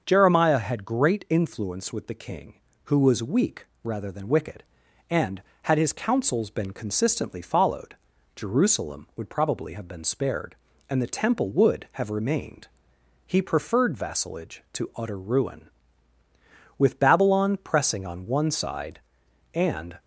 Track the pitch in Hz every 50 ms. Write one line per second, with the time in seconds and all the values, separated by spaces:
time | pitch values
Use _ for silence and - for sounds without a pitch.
0 | _ - 180 196 196 185 175 165 170 160 147 120 101 95 131 104 98 - 113 117
1 | 139 160 202 202 - _ 160 170 170 - - - 104 92 87 92 - - - 110
2 | - - 113 _ - - 92 73 69 - - _ _ _ _ _ _ - 147 143
3 | 135 131 123 107 117 123 180 254 220 - - - - _ _ _ - 113 110 107
4 | 95 98 87 98 98 104 139 156 - - - - - _ _ _ _ _ _ _
5 | _ _ 170 170 135 92 95 98 - _ _ _ - - 160 151 160 151 - -
6 | - - 247 269 254 - 131 117 110 101 _ 107 98 95 98 - 113 104 - -
7 | - 117 - - 120 107 - 90 85 - - - 196 160 71 67 - _ - _
8 | _ _ _ _ _ _ _ - 113 95 101 131 185 202 - - 90 76 71 73
9 | 76 _ _ - 107 - - - 156 156 123 85 82 78 85 95 90 87 90 82
10 | 82 - - _ 135 139 113 76 - - - _ _ _ _ _ _ - 135 131
11 | 123 - - - - 233 233 - 113 98 107 156 220 180 - - - _ - -
12 | 110 104 107 107 113 127 156 127 73 - - - - _ _ _ _ _ _ _
13 | _ _ _ _ _ _ - 190 190 - - 151 - - - 247 254 220 135 98
14 | 95 80 - - - 87 90 85 82 - - - _ _ - - 123 - _ -
15 | 117 110 104 95 92 101 120 135 120 85 73 69 71 _ _ _ _ _ _ _
16 | _ _ _ _ _ _ _ _ _ _ - - _ _ _ - 139 127 - _
17 | 135 135 156 175 196 196 190 190 196 196 202 - _ - - 143 - - - 98
18 | 95 90 87 90 92 101 127 147 151 160 - - - 71 71 73 71 78 - -
19 | _ _ _ _ _ _ _ _ _ _ - 165 180 175 98 78 82 85 - -
20 | _